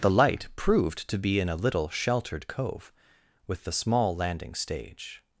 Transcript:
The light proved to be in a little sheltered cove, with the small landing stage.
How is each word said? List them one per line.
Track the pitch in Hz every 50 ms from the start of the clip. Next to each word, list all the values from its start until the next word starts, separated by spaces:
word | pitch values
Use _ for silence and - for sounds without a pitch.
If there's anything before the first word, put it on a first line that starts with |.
The | - 98
light | 95 107 139 139 - - - - -
proved | - - - 220 202 90 80 - - - -
to | - 98
be | 98 101 98 98
in | 92
a | 87 82
little | 82 101 131 - 87 78
sheltered | - - - - 123 120 123 - - - 76 -
cove, | - - - 131 107 - - - - _ _ _ _ _ _ _ _ _ _ _
with | - 95 - -
the | 92
small | 82 - - 110 117 123 113 98 87
landing | 87 87 87 85 80 - - -
stage. | - - - 85 69 58 - - - - - - - _ _ _ _